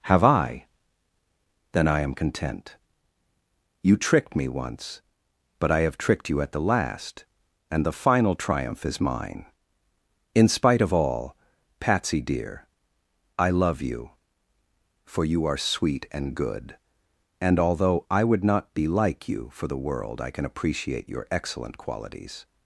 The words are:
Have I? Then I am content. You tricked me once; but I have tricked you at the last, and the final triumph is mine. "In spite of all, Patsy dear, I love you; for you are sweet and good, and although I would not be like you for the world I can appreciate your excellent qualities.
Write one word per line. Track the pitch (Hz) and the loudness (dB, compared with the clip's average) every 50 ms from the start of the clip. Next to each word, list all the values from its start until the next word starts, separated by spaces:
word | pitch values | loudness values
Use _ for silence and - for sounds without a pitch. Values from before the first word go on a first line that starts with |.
| - | 4
Have | - 95 87 92 | 4 6 8 8
I? | 131 147 98 73 60 60 64 - _ _ _ _ _ _ _ _ _ _ _ _ _ _ _ _ _ _ _ _ _ - | 6 6 6 2 -2 -6 -12 -16 _ _ _ _ _ _ _ _ _ _ _ _ _ _ _ _ _ _ _ _ _ 0
Then | 87 80 | 2 4
I | 78 76 76 | 4 2 2
am | 73 67 65 | 0 -2 -4
content. | - 80 78 - - 80 73 - - - - - _ _ _ _ _ _ _ _ _ _ _ _ _ _ _ _ _ _ _ _ _ - | -2 -2 -2 -2 -4 -6 -6 -6 -8 -14 -20 -20 _ _ _ _ _ _ _ _ _ _ _ _ _ _ _ _ _ _ _ _ _ 4
You | 92 104 | 4 4
tricked | - - - - 151 - - - | 6 4 4 4 4 2 2 -4
me | - 67 | -4 -4
once; | 64 64 67 64 60 57 - - - - - _ _ _ _ _ _ _ _ _ _ _ _ | -2 -4 -6 -8 -8 -10 -12 -14 -16 -16 -18 _ _ _ _ _ _ _ _ _ _ _ _
but | 82 73 | 0 2
I | 78 80 | 2 2
have | 80 80 - | 2 0 -2
tricked | - - - 107 - - | -2 2 2 2 2 0
you | - 76 71 | -4 -2 -2
at | 71 - - | -2 -4 -4
the | 73 | -4
last, | 80 98 120 120 80 58 50 - - - - - - _ _ _ _ _ _ _ _ _ | 0 0 0 0 0 -4 -6 -10 -14 -16 -16 -18 -20 _ _ _ _ _ _ _ _ _
and | 82 80 76 | -2 0 0
the | 80 78 | 0 -4
final | - - 135 123 123 117 101 87 | 0 2 2 4 4 4 2 0
triumph | - - - 82 69 65 60 - - - | -2 -2 -2 -2 -2 -2 -6 -8 -6 -6
is | 78 62 - | -6 -4 -2
mine. | - 67 64 58 - - - - - _ _ _ _ _ _ _ _ _ _ _ _ _ _ _ _ _ _ | -2 -2 -2 -4 -8 -10 -12 -14 -16 _ _ _ _ _ _ _ _ _ _ _ _ _ _ _ _ _ _
"In | 117 113 | 6 6
spite | 110 - - - 123 123 113 | 6 4 4 4 4 4 4
of | 107 87 | 2 2
all, | 92 85 76 67 60 60 62 67 - _ _ _ _ _ _ _ _ _ | 2 2 2 2 -2 -4 -8 -10 -16 _ _ _ _ _ _ _ _ _
Patsy | - 123 101 90 - - - 76 | 0 0 0 0 0 -2 -4 -2
dear, | 64 - 69 60 55 50 50 - _ _ _ _ _ _ _ _ _ _ _ _ _ _ _ | -2 -2 -4 -4 -6 -10 -12 -16 _ _ _ _ _ _ _ _ _ _ _ _ _ _ _
I | - 90 92 | 0 2 2
love | 90 90 92 87 76 67 | 4 4 2 2 0 -2
you; | 73 62 60 58 58 - _ _ _ _ _ _ _ _ _ _ _ _ _ _ _ _ _ _ _ | -4 -6 -6 -8 -10 -16 _ _ _ _ _ _ _ _ _ _ _ _ _ _ _ _ _ _ _
for | - - - 82 | -6 -2 -2 0
you | 78 82 85 80 | 2 0 0 0
are | 78 71 | 0 -2
sweet | 67 - - - - - 80 71 65 - - | -2 -2 -4 -2 0 0 0 0 -2 -8 -10
and | - 73 69 67 62 | -8 -6 -6 -6 -4
good, | - 71 57 50 52 58 - - _ _ _ _ _ _ _ _ _ _ _ _ _ | -4 -4 -4 -4 -8 -12 -14 -20 _ _ _ _ _ _ _ _ _ _ _ _ _
and | 92 92 90 87 | 2 2 4 4
although | 87 85 87 80 98 92 90 85 - _ | 4 2 2 2 2 2 2 0 0 _
I | 95 101 110 | 0 2 4
would | 117 113 98 95 | 2 2 2 4
not | 104 101 101 - _ _ | 2 2 2 -2 _ _
be | - 78 | -2 -2
like | 80 85 104 110 92 82 _ - - | 0 2 2 0 0 -2 _ -8 -8
you | - 52 57 62 - | -8 -8 -8 -14 -12
for | - - | -10 -8
the | 67 71 | -6 -6
world | 67 67 73 69 60 - 53 60 60 | -6 -4 -6 -6 -6 -6 -8 -8 -8
I | 60 64 | -10 -8
can | - - 71 | -6 -6 -6
appreciate | 65 _ - - 82 71 - - - 65 58 - - | -6 _ -2 -2 -2 -2 -2 -4 -6 -6 -6 -8 -8
your | 60 60 - _ | -10 -10 -6 _
excellent | - 87 - - - - 60 55 - | -4 -4 -4 -6 -8 -8 -10 -10 -12
qualities. | - - - 57 53 53 - - - - - - - - _ _ _ _ | -12 -10 -10 -8 -8 -10 -12 -14 -16 -16 -16 -16 -18 -20 _ _ _ _